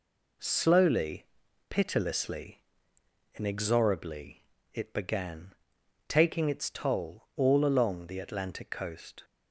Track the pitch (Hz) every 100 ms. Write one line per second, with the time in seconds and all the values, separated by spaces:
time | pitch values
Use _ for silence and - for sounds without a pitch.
0 | _ _ _ _ - - 165 175 185 107
1 | 78 - _ _ _ _ _ - 196 120
2 | 87 - - 78 90 - _ _ _ _
3 | _ _ _ - 104 104 104 120 110 90
4 | 82 76 69 - _ _ _ - - -
5 | 92 104 90 82 90 _ _ _ _ _
6 | _ 151 165 170 151 143 - - 143 107
7 | 82 95 _ - 131 143 147 135 113 90
8 | 87 92 90 101 95 - 95 - 92 80
9 | - - - _ _